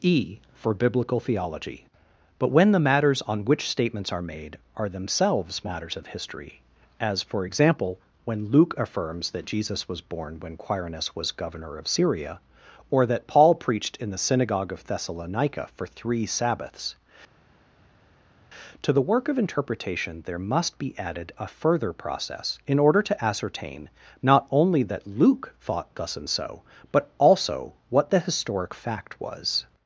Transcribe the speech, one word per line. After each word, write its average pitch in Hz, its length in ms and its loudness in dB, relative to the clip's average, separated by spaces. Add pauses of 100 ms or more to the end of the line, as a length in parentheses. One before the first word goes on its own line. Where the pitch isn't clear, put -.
e., 127 380 2 (140)
for 113 200 -2
biblical 123 460 0
theology. 90 680 -4 (540)
But 127 120 2
when 180 200 6
the 196 80 4
matters 143 440 4
on 107 220 -4
which 143 240 2
statements 110 420 -2
are 90 100 -4
made 78 360 -10 (180)
are 107 140 -4
themselves 98 760 -2
matters 82 320 -8
of 80 120 -10
history, - 540 -12 (380)
as, 104 240 -2
for 98 220 -4
example, 92 560 2 (240)
when 107 260 -4
Luke 151 280 6
affirms 85 540 -4
that 87 140 -8
Jesus 104 420 -4
was 87 140 -6
born 82 380 -10
when 82 180 -12
Quirinus 85 580 -6
was 80 160 -6
governor 80 460 -10
of - 100 -10
Syria, 90 520 0 (500)
or 131 160 4
that 117 220 -2
Paul 160 280 8
preached - 420 -2
in 107 140 -6
the 95 60 -6
synagogue 110 540 0
of - 120 -10
Thessalonica 90 920 -4
for 87 120 -6
three 117 380 -4
Sabbaths, - 720 -4 (1900)
to 147 100 2
the 131 100 4
work 226 260 0
of 277 100 0
interpretation 98 880 -4
there 87 120 -6
must 117 400 -2
be 139 200 -6
added 85 400 -8
a 101 100 -8
further 147 440 0
process - 720 -8
in 139 120 2
order 151 240 6
to - 220 -2
ascertain 78 640 -4 (340)
not 135 280 6
only 156 320 4
that 101 240 -4
Luke 127 540 2
thought 85 340 -6
thus - 220 -6
and 73 120 -10
so, - 340 -6 (280)
but - 280 2
also 101 560 4 (160)
what 135 200 2
the 190 100 4
historic 101 540 -4
fact - 460 -8
was. - 460 -6 (200)